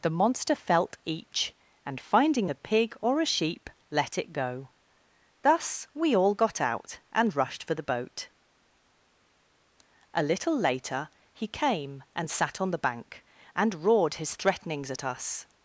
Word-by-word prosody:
The 165 - +2
monster 220 - +2
felt 175 -8 +2
each, 160 0 -2 0.3
and 135 -2 -7
finding 235 - +4
a 145 - -3
pig 220 - +1
or 255 +8 +3
a - - +2
sheep 165 - 0 0.2
let 150 -1 0
it - - -4
go. 130 -1 -4 0.7
Thus 310 +4 +3
we 305 -4 +2
all 195 +2 +5
got 225 +2 +1
out - - -2
and 225 -2 +3
rushed 135 -2 -1
for 160 - -2
the 160 - -7
boat. 125 0 -4 1.8
A 170 - +2
little 190 - +1
later 130 - -1 0.2
he 220 - -7
came 150 - -2
and 165 -2 -3
sat 165 +1 0
on 190 0 0
the 170 - -2
bank 120 -4 -4 0.3
and 185 -3 +1
roared 205 -8 +5
his 155 -2 -3
threatenings 155 -7 -1
at 130 +1 -6
us. 130 -1 -4
170 Hz, 155 wpm, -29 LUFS, 145-225 Hz, 1.8 s, all